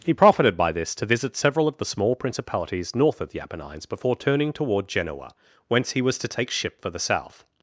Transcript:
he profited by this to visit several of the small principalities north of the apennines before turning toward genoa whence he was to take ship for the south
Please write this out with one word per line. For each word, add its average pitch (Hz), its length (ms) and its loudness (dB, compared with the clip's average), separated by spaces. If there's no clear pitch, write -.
he 165 120 2
profited 135 420 6
by 85 160 2
this 82 240 -4
to - 100 -6
visit 117 300 0
several 151 320 2
of 147 100 -4
the - 80 -6
small 107 300 0
principalities 90 800 -6
north 135 240 2
of 80 120 -6
the 80 100 -8
apennines 78 440 -12
before 120 300 -2
turning 147 380 0
toward 101 340 -2
genoa 73 440 -6
whence 123 240 2
he 131 100 0
was 127 180 0
to 120 100 -6
take 120 220 -4
ship - 300 -6
for 98 80 -6
the 85 120 -8
south - 440 -4